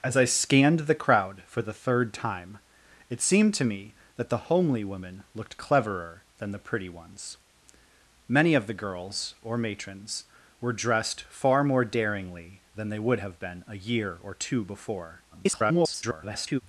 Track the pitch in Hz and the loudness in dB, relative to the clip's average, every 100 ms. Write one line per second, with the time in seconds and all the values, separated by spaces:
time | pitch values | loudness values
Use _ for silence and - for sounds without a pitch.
0 | - 131 123 - - 135 143 165 151 156 | 2 4 4 2 4 6 8 6 2 0
1 | - 113 95 98 - - 104 98 - 123 | 6 4 4 -10 -6 -6 -4 -6 0 2
2 | 117 - 113 92 90 104 _ _ _ - | 0 -2 -6 -6 -10 -18 _ _ _ -20
3 | _ 120 - 196 214 202 127 98 104 - | _ -2 2 6 4 4 -2 -2 -12 -20
4 | _ - 117 120 - 175 170 120 101 95 | _ -8 -4 -4 2 2 4 0 -4 -8
5 | 92 92 - 104 107 - - 143 110 92 | -12 -14 -14 -14 -12 -14 2 2 2 -4
6 | 85 82 _ _ 101 101 - 113 92 85 | -8 -14 _ _ -10 -10 -6 -6 -6 -14
7 | 82 - - - _ _ - _ _ _ | -18 -18 -16 -18 _ _ -20 _ _ _
8 | _ _ - 131 170 147 104 98 101 90 | _ _ 0 4 6 4 2 -6 -6 -8
9 | 92 101 - - 113 117 113 101 - 98 | -8 -8 -8 -10 -6 -4 -4 -6 -12 -14
10 | 107 - - - _ _ 120 113 110 113 | -10 -12 -12 -20 _ _ -6 -2 2 2
11 | 110 - - - 135 135 143 131 113 120 | 0 -8 -12 0 2 4 4 2 2 0
12 | 107 104 92 87 85 95 _ 104 107 107 | 0 -2 -8 -14 -18 -20 _ -8 -6 -2
13 | 110 117 95 87 92 87 90 101 98 117 | 0 0 -2 -10 -12 -12 -14 -12 -2 -2
14 | 101 87 101 95 - 127 95 101 - 98 | -2 -6 -14 -10 -4 -2 -4 -10 -8 -8
15 | 82 - _ - 92 - 110 170 165 - | -8 -16 _ -4 -4 2 2 4 2 0
16 | 110 78 95 104 - 135 | -6 -6 -8 -8 -4 -4